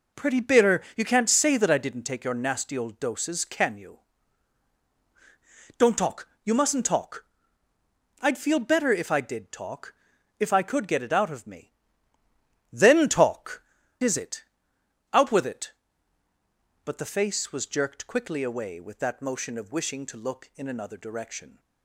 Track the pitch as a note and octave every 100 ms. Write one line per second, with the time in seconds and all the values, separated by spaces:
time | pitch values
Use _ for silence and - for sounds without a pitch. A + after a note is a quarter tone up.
0 | _ - C#4+ B3+ A#3 B3+ G3+ F3+ - -
1 | A3 B3 A#3+ - D4+ C4 G3 C#3+ C3 A#2+
2 | A#2 B2+ B2+ B2 C3 B2+ - C3 A#2 G#2
3 | B2+ A2 - E3+ - - E3+ G2+ F2+ -
4 | _ _ _ _ _ _ _ _ _ _
5 | _ _ _ _ _ - - _ A#3+ -
6 | E3 - - _ G3+ A#3 C#4 C4+ A3 E3
7 | - - _ _ _ _ _ _ _ _
8 | _ _ C#4 C4 C#4+ D#4 A3 D#4+ C#4+ F#3+
9 | D#3+ D3+ B2+ A2+ G2 - G2 B2+ - _
10 | _ _ _ _ G#3 F#3+ F#3 C#4+ G3+ D3
11 | A#2+ E3+ G3+ C3+ G#2 F2 - _ _ _
12 | _ _ _ _ _ _ _ A#2 G3+ D#4+
13 | C#4+ - C3+ - - - _ _ _ _
14 | B3 F3 F2+ - _ _ _ _ _ _
15 | _ A#3+ C4+ G#3 C3 - - _ _ _
16 | _ _ _ _ _ _ _ _ - C#3+
17 | D3 G3 G#3 - - C#3+ - C#3+ C#3 -
18 | - B3 A#3+ D3+ B2+ A#2+ G#2 E2+ F2+ G#2
19 | C3 - C3+ C3 - A#2 G2+ D#3+ D3+ C#3
20 | C3+ A2+ A#2+ B2+ - - C3+ B2 G2+ G2+
21 | A2+ A2+ A2 - C#2+ _ _ _